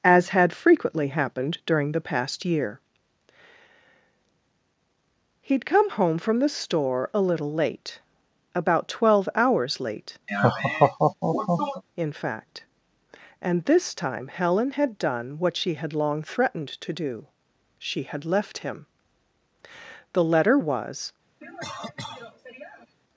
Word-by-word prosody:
As 180 0 +8
had 180 -3 +5
frequently 235 - +4
happened 140 +2 -2
during 150 -3 +1
the 165 +1 -1
past 125 +1 -3
year, 170 -4 -2 2.6
he'd 270 -3 -1
come 410 +4 +5
home 170 -5 +2
from 220 +7 0
the 290 +3 +3
store 130 - -1
a 210 - +2
little 160 -6 0
late... 155 -1 -3 0.6
about - - +2
twelve 215 -4 +4
hours 235 +3 +3
late, - - -8 1.8
in 160 -4 -3
fact. 455 - -8 0.8
And 175 -1 -1
this 350 +5 +4
time - - -6
Helen 185 +9 +1
had 280 -6 -1
done 135 -3 -3
what 175 -1 0
she 175 -2 -1
had 155 +1 -8
long 150 0 -1
threatened 170 - -1
to - - -6
do. 145 -10 -7 0.5
She - - -4
had 145 +2 -9
left 195 +4 -1
him. - - -9 1.3
The 180 -2 +3
letter 165 - +5
was 280 - -3
175 Hz, 110 wpm, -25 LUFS, 150-215 Hz, 2.6 s, As